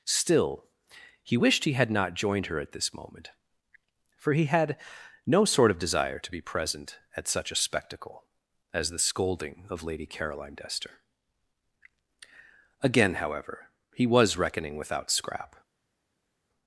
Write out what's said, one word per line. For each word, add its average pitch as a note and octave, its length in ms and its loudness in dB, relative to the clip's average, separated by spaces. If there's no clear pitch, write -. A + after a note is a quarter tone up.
Still, F2+ 600 2
he - 140 2
wished B3 300 4
he D3+ 80 2
had A#2+ 180 2
not F#2+ 220 2
joined G2+ 340 0
her D#2 120 -4
at C#2 120 -8
this - 220 -6
moment, - 360 -16
for - 180 0
he D#3 120 2
had D3 300 2
no F3 180 6
sort B2 260 6
of F2+ 80 0
desire D#2 420 -2
to - 120 -12
be F2 80 -8
present D#2 600 -8
at - 120 -6
such - 220 -4
a D#2+ 60 -6
spectacle - 680 -6
as E2 180 0
the E2+ 80 -8
scolding F2 720 -2
of E2 140 -6
Lady D#2 240 -6
Caroline D2 480 -8
Dester. - 460 -12
Again, A2+ 320 4
however, - 560 -6
he B2+ 120 2
was A#2 300 6
reckoning D#2+ 400 -2
without D2 340 -6
Scrap. - 460 -4